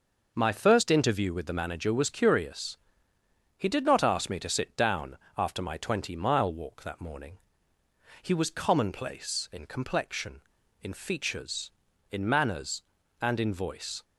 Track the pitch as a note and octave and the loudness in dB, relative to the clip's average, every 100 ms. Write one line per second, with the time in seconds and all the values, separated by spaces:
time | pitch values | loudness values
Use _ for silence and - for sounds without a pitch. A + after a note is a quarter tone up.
0 | _ _ _ - A2+ G#2 G3 A#3 - D#3 | _ _ _ 0 2 4 6 6 8 4
1 | B2 G2+ G2 E2+ E2 F2 E2+ F2 G#2+ A#2 | 4 2 0 0 -2 -4 -4 -2 0 0
2 | D3 - A#3 C3 D2 - - - _ _ | -2 2 4 4 0 -8 -12 -12 _ _
3 | _ _ _ _ _ _ G3 C#4+ C#4 C4 | _ _ _ _ _ _ 0 2 4 4
4 | B2 F2+ - F2+ - - - - A2+ F2+ | 4 2 -2 -4 -2 -2 -2 2 2 2
5 | C2+ C2+ - - F2+ - F#2 D#2+ - G#2+ | -4 -14 -10 -2 -2 -2 -6 -6 -2 -2
6 | - E2 G2+ C#3+ G2 E2 D2+ - - D2+ | -2 -4 0 2 0 -2 -10 -10 -12 -10
7 | E2+ C#2+ C#2+ F#2 _ _ _ _ _ _ | -12 -12 -14 -18 _ _ _ _ _ _
8 | _ - - F3 D#3+ - - E3+ G2+ - | _ -14 -2 0 0 0 4 4 4 -2
9 | - C#2 - - - E2+ D2+ B2+ C3 E3+ | -8 -8 -6 -6 -6 -12 -8 -8 -2 -4
10 | - - - C2+ _ _ _ _ G2 F#2+ | -4 -8 -8 -12 _ _ _ _ -10 -8
11 | - F3+ - F2 - - - _ _ _ | -6 -4 -4 -6 -8 -8 -10 _ _ _
12 | _ G2 G2+ C#3+ C#3 E2 - - _ _ | _ -4 2 2 2 -2 -6 -10 _ _
13 | _ _ A#2+ A#2 A2 F#2 F2+ - - - | _ _ -2 2 0 0 -4 -6 -10 -12
14 | _ | _